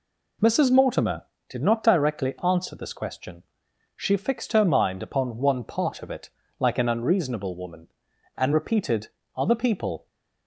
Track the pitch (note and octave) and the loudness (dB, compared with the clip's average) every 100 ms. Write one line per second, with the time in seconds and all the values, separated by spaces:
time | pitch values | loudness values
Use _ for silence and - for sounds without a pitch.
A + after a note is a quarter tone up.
0 | _ _ _ _ A3 - C4 B3+ C4 D#3+ | _ _ _ _ 2 4 4 6 4 2
1 | G#2 E2 _ _ _ B2 D3+ A3 A3+ F3 | 0 -2 _ _ _ -2 0 2 4 4
2 | D3 - C3 B2+ F3+ F3+ - G#2 F2+ - | 2 0 -4 -2 0 0 -2 -10 -12 -8
3 | G#2 - - F2 _ _ _ _ _ - | -8 -8 -14 -14 _ _ _ _ _ -10
4 | - G3 - C4 - A3 G3 C3+ G2 F#2+ | -2 0 0 -4 0 2 4 4 2 -2
5 | G2+ C#3 B2+ A#2 C#3 B2+ A#2 - E3+ - | -4 -2 -2 0 0 0 -4 -4 -4 -6
6 | - - - _ _ _ B2 B2 A#2+ A#2 | -10 -10 -12 _ _ _ 0 2 0 0
7 | A#2+ G3 B2+ A2+ F#2+ F2 F2+ E2 E2+ _ | 0 0 0 -4 -6 -6 -10 -12 -20 _
8 | _ _ _ - C3 D3 - A3 - A2+ | _ _ _ -4 0 0 0 -2 0 -4
9 | - _ _ - D3+ A3+ B3 G#3+ G2 E2 | -4 _ _ -4 0 0 0 -2 -4 -6
10 | _ _ _ _ | _ _ _ _